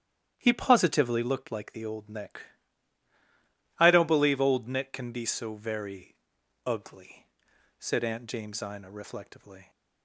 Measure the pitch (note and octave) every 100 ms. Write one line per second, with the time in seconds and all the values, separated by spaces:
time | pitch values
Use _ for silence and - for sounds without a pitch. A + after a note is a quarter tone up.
0 | _ _ _ _ A#3+ A#3+ - A#3+ E3 -
1 | B2 A#2 A#2+ C3 - G#2+ G2+ A2 A2 A2
2 | G#2 G#2+ G2+ - - _ _ _ _ _
3 | _ _ _ _ _ _ _ - E3+ F3
4 | D#3+ D3+ D3 C3+ C3+ C3 A2+ C3 C3+ -
5 | B2 A#2+ A2+ - A2+ G#2+ A2 G#2+ G#2 G2
6 | F2+ _ _ _ _ _ - A2+ - G2
7 | F#2 - _ _ _ _ _ _ - B2+
8 | A#2 A2+ A#2+ A#2 G#2+ G2+ G#2 G2+ F#2+ G#2
9 | G2+ A2 G2 - G2+ F#2+ F#2+ _ _ _